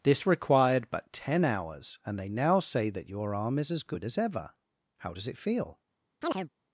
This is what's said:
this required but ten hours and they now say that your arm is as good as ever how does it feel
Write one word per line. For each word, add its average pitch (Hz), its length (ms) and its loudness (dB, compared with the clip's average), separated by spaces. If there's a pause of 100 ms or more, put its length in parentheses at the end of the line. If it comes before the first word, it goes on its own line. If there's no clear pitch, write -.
this 139 220 4
required 131 640 4
but - 240 -6
ten 170 320 0
hours 82 600 -4
and 104 120 -4
they 98 120 -6
now 143 300 2
say 113 300 0
that 92 200 -8
your 104 260 -4
arm 117 240 -2
is 147 100 -4
as 165 140 -4
good 87 200 -8
as 113 140 -4
ever 180 380 -4 (420)
how 85 160 -8
does 95 160 -8
it 127 100 -8
feel 202 440 -4 (920)